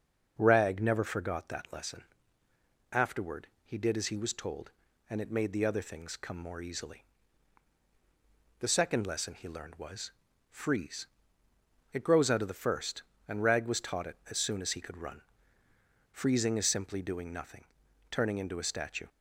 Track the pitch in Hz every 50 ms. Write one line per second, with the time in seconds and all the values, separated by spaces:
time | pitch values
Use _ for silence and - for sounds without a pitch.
0 | _ _ _ _ _ _ _ - 110 113 113 113 107 98 95 98 110 113 113 107
1 | 104 - - 107 90 98 90 82 - - - 73 - - - 76 - - - -
2 | - _ _ _ _ _ _ _ _ _ _ _ _ _ _ _ _ _ - 123
3 | 127 - - - 95 82 76 - - _ _ _ _ _ 120 107 104 113 110 110
4 | 104 - 110 104 110 113 - - - 95 73 71 - - _ _ _ _ _ _
5 | _ _ 110 107 104 98 110 113 110 104 98 104 107 107 104 104 - - 85 78
6 | 82 82 - - - - 95 87 87 85 87 85 87 87 85 - - 76 82 -
7 | _ _ _ _ _ _ _ _ _ _ _ _ _ _ _ _ _ _ _ _
8 | _ _ _ _ _ _ _ _ _ _ _ _ - - - - 170 - - 120
9 | 104 92 80 - - - 85 - - 90 80 80 71 80 80 85 80 76 95 107
10 | - - _ _ _ _ _ _ _ _ - - - 156 143 104 78 - - -
11 | - _ _ _ _ _ _ _ _ _ _ _ _ _ _ _ _ _ - 131
12 | - - 170 160 143 127 123 110 110 95 95 - - 127 90 73 - - - -
13 | - _ _ _ _ - 104 104 107 113 113 117 117 117 117 - - - - 90
14 | - 80 - _ _ - - - - - 107 98 90 - - 90 - - 90 87
15 | 82 69 - 71 - _ _ _ _ _ _ _ _ _ _ _ _ _ _ _
16 | _ _ _ - - 135 127 120 110 113 113 110 95 - - 101 98 - - 98
17 | 92 92 92 87 87 85 85 87 80 - - - - _ _ _ _ _ _ _
18 | _ _ - - 117 107 104 98 95 90 90 85 85 - - 92 76 73 - -
19 | - - _ _